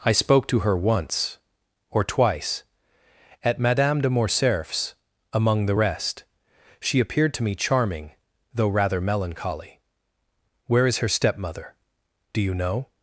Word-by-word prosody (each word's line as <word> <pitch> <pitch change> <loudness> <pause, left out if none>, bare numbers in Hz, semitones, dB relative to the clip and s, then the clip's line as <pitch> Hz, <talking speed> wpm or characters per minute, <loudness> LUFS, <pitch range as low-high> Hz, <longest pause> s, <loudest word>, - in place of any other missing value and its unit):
"I 115 - +4
spoke 135 +6 +5
to 120 - +2
her 105 -1 +1
once 95 -1 0 0.5
or - - +2
twice - - 0 0.8
at 120 +1 +1
Madame 140 +4 +3
de 135 - +2
Morcerf's, 115 -7 +1 0.4
among 110 -2 +2
the 100 - +1
rest; 105 -5 -1 0.6
she 130 - +2
appeared 150 +5 +1
to 120 - -3
me 105 -3 -1
charming, 95 - -1 0.4
though 110 -3 +1
rather 100 -2 +1
melancholy. 95 -3 -5 0.9
Where 125 +2 +4
is 120 - +2
her 115 - -1
stepmother? - - -1 0.6
Do 110 - 0
you 95 -2 -1
know?" 90 +9 -3
110 Hz, 135 wpm, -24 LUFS, 95-125 Hz, 0.9 s, spoke